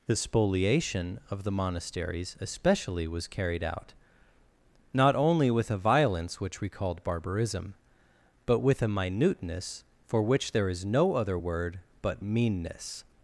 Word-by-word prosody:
The 115 - +3
spoliation 100 - +1
of 100 0 -7
the 105 - -2
monasteries 90 -1 -4
especially 135 - 0
was 85 +1 -6
carried 85 -4 -3
out, - - -6 1.0
not 135 +2 +7
only 150 -2 +4
with 115 0 +1
a 105 - 0
violence 95 - +3
which 95 0 -7
recalled 95 -3 -5
barbarism, 95 +3 -3 0.7
but 120 -2 +4
with 135 0 +3
a 115 - +3
minuteness 95 - -1 0.2
for 110 - +1
which 130 +6 +2
there 105 -4 +2
is 90 0 -4
no 155 - +3
other 100 -6 0
word 85 +1 -4 0.2
but - - -3
meanness. 105 -4 -2
100 Hz, 135 wpm, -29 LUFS, 90-115 Hz, 1.0 s, not